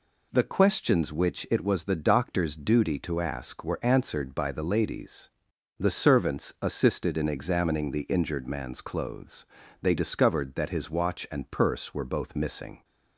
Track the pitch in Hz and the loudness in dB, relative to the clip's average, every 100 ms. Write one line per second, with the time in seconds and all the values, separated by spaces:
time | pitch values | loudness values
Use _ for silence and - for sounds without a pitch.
0 | _ _ _ 123 120 - 196 - - 92 | _ _ _ 0 0 4 4 4 2 2
1 | 76 76 90 - - 107 90 95 - 87 | 2 0 0 0 -2 0 0 -2 0 0
2 | 80 110 120 - 80 76 73 117 85 71 | 4 2 2 -2 -2 -2 2 4 4 -2
3 | - 85 82 64 - - 82 85 120 131 | -4 -2 -2 -4 -10 -8 -6 -2 2 2
4 | - 76 67 67 71 69 78 107 95 57 | 2 -4 -4 -4 -4 -2 0 0 0 -4
5 | 52 - - _ _ _ _ _ 95 - | -10 -18 -20 _ _ _ _ _ 0 4
6 | 151 127 85 69 - - 98 - 123 - | 6 6 4 -4 -8 -6 -4 4 2 4
7 | 90 78 76 71 80 87 85 78 73 73 | -2 0 0 -2 -2 0 2 0 -2 -4
8 | 69 90 76 73 64 69 65 64 - 85 | 0 0 0 -2 -4 -6 -6 -10 -6 -4
9 | 62 52 50 - - - - _ 92 82 | -4 -8 -14 -18 -18 -20 -20 _ 0 2
10 | 82 - 123 80 69 65 76 85 71 80 | 0 2 2 2 -2 -4 -2 -2 -2 -2
11 | 87 - - 73 67 - 101 65 - 76 | -2 -4 -8 -6 -6 0 0 0 -6 -6
12 | 64 78 65 73 76 - 53 50 _ _ | -4 -4 -4 -4 -4 -4 -12 -16 _ _
13 | _ | _